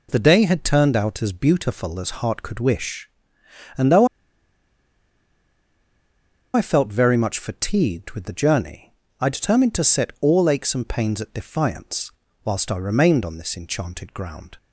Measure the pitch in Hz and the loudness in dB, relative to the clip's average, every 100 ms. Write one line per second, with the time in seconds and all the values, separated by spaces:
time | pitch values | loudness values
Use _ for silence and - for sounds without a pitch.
0 | - 120 107 190 196 170 - 147 147 113 | -2 2 6 6 4 0 2 2 4 2
1 | 107 - 107 92 139 175 - - 85 87 | -2 -2 -6 0 0 2 -2 -6 -8 -8
2 | 90 - 117 110 - 98 123 110 - - | -8 -4 -4 -4 -8 -2 -2 -2 -4 -12
3 | - _ _ _ _ - - - 135 175 | -16 _ _ _ _ -20 -14 0 4 6
4 | 240 _ _ _ _ _ _ _ _ _ | 4 _ _ _ _ _ _ _ _ _
5 | _ _ _ _ _ _ _ _ _ _ | _ _ _ _ _ _ _ _ _ _
6 | _ _ _ _ _ 247 - 156 117 104 | _ _ _ _ _ -2 2 0 2 2
7 | 123 120 113 - - - - 202 135 85 | 2 2 0 -4 -10 -6 0 2 2 -2
8 | - 110 92 92 147 147 78 - _ _ | -10 -12 -10 0 2 2 0 -14 _ _
9 | _ _ 139 - - 240 254 - 165 - | _ _ -4 -2 0 2 2 0 0 0
10 | 120 - 143 175 170 143 - 131 117 - | -2 0 2 4 2 0 -2 -6 -4 -2
11 | 110 107 110 - - - 139 - - - | -2 -4 -6 -10 -8 -2 -2 -4 -10 -10
12 | - _ _ _ - 98 - 95 95 113 | -10 _ _ _ -6 -6 -4 -6 -2 2
13 | 175 151 90 80 - - 82 - 87 90 | 2 2 -2 -10 -12 -12 -10 -10 -10 -12
14 | 95 - 90 73 87 - _ | -14 -10 -10 -12 -18 -20 _